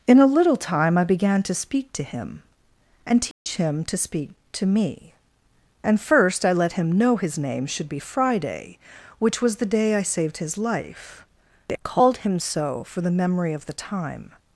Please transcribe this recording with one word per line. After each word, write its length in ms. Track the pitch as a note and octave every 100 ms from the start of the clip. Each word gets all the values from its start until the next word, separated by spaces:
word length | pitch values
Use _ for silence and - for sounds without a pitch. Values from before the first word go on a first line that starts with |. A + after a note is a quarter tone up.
| -
In 120 | B3+
a 60 |
little 320 | C4+ C#4+ F4 C4+
time 400 | - D#3+ D#3+ F3
I 60 |
began 400 | F3 F3+ G3+ G3
to 100 | G3
speak 400 | F3+ - C4+ C4
to 100 | -
him; 400 | C#3+ B2 F2 - _ _ _ _ _ _
and 160 | - A#3+
teach 360 | - - - -
him 260 | E3 D3
to 120 | D#3+ F3+
speak 340 | - E3+ C#3 - _
to 120 | -
me; 500 | F#3+ G#3 F3+ - - _ _ _ _ _ _ _
and 180 | - G#3+
first, 420 | - C#4 F#3 -
I 80 | F#3
let 200 | F3+ E3+
him 180 | - E3
know 260 | F3+ B3 A#3
his 200 | E3+ D3+
name 280 | C#3 B2
should 220 | C#3 - D3+
be 100 | C#3+
Friday, 800 | - - C4 A3 D3 E2 - - - - - -
which 220 | A3 -
was 160 | A#3+ G#3
the 80 |
day 300 | G#3+ A3 A3
I 60 | G#3
saved 360 | F#3+ - D#3+ -
his 200 | D#3 G3+
life; 680 | A3+ F#3 D#2 - - - - _ _ _ -
I 60 | -
called 340 | - - B3+ B3
him 220 | G#3 F3+
so 440 | - E3 D3 B2
for 180 | - -
the 100 | F3
memory 420 | F3+ F3+ F3+ E3+
of 120 | D3+
the 80 | -
time. 580 | - - G3 D3+ A#2+ G#2+ - _